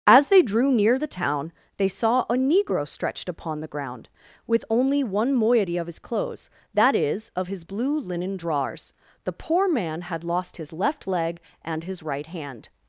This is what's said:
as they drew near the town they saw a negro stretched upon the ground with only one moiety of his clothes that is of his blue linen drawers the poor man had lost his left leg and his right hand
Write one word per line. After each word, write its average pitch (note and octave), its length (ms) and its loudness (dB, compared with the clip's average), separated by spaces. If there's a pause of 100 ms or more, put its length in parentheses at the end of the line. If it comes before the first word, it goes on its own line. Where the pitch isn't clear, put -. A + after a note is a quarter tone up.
as C4+ 220 8
they G4 120 8
drew B3 300 2
near A#3 260 4
the D4 100 -2
town D3 440 -2 (260)
they G3 100 0
saw A#3 360 0
a - 100 -2
negro C4 540 2
stretched - 420 -6
upon D#3 320 -6
the D#3 60 -8
ground C3 420 -8 (380)
with A3+ 220 2
only C4+ 340 2
one A3+ 300 0
moiety A3 440 2
of E3+ 80 -2
his E3 140 -10
clothes D#3+ 500 -4 (240)
that A#3+ 220 4
is F3 400 0
of F#3 120 -2
his F#3 160 -8
blue C4 380 -2
linen F#3 380 -4
drawers C#3+ 560 -4 (320)
the F3+ 60 -2
poor F#4 360 0
man F3+ 340 -2
had E3 220 -6
lost F3 340 -2
his D#3 140 -8
left F#3+ 340 -2
leg E3+ 340 -2 (220)
and D#3+ 220 -4
his F3+ 180 -8
right D3+ 240 -4
hand D3 440 -10 (180)